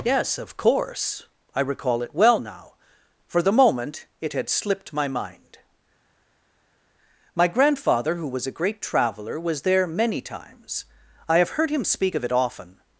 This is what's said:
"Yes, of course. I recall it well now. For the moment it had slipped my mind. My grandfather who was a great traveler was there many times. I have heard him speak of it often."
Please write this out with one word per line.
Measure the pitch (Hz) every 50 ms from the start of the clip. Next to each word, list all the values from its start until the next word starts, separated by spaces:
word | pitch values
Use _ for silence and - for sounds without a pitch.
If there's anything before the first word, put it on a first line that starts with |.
| -
"Yes, | 226 277 254 - - - -
of | 113 - -
course. | - - 220 277 240 - - - - - - - - - _ _ _ _ _ _
I | 131
recall | 139 131 135 - - 131 120 120
it | 123 117 -
well | 151 208 240 233
now. | 180 117 107 92 90 - - _ _ _ _ _ _ _ _ _ _ _
For | _ - 170
the | 156 190
moment | 214 247 269 220 139 123 120 143 - - - _ _ _
it | 165 147
had | - 135 120 -
slipped | - - - 208 196 - _ - 151
my | 151 143 135
mind. | 135 123 104 92 92 _ _ _ - - _ _ _ _ _ _ _ _ _ _ _ _ _ _ _ _ _ _ _ _ _ _ _ _ _ _ _ _ _ _ _ _ _ _ _
My | 170 175 175
grandfather | 170 233 277 302 294 277 - 170 127 120 117 151 170
who | 175 165 139
was | 123 127 117
a | 131 131
great | - 165 202 214 _
traveler | - - - 143 123 113 101 107 104 110 127
was | 160 170 170 160 139
there | - 185 185 190 185
many | 170 160 190 226 233 196 131
times. | - - - 87 - - - _ - - - - - _ _ _ _ _ - - -
I | - 165 170
have | 175 - - -
heard | 320 285
him | 294 294
speak | 202 - - - 190 185
of | - 151
it | 120 117
often." | 123 123 127 120 - - 92 90 95 _ _ _ _